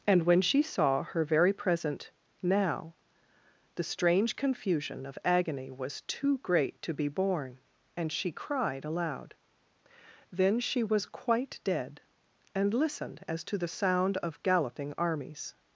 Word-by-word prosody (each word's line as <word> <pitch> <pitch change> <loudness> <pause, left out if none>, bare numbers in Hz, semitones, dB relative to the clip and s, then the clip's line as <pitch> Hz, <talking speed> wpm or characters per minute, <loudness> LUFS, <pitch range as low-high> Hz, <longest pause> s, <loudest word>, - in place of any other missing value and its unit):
And 180 -5 +6
when 175 +1 +7
she 235 +10 +5
saw 140 - +2
her 165 - -1
very 160 +5 +5
present 170 -6 -1 0.3
"Now," 180 -3 +1 0.8
the 170 - -2
strange 180 +6 +2
confusion 195 - -1
of 135 0 -10
agony 165 -7 +1
was 130 +1 -7
too 280 -1 0
great 175 - +1
to 165 - -3
be 150 0 -1
borne, 145 -6 -2 0.4
and 165 -2 -3
she 180 +3 -1
cried 225 - -3
aloud. 160 -2 -4 1.0
Then 190 +5 +3
she 245 0 0
was 215 -2 +1
quite 245 +1 -1
dead, - - -2 0.5
and 200 +2 +2
listened 295 +5 -2
as 165 0 -4
to 205 - -3
the 175 - -1
sound 185 +2 +1
of 170 -4 -5
galloping 145 -6 +1
armies. 155 -3 -3
175 Hz, 140 wpm, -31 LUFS, 155-200 Hz, 1.0 s, when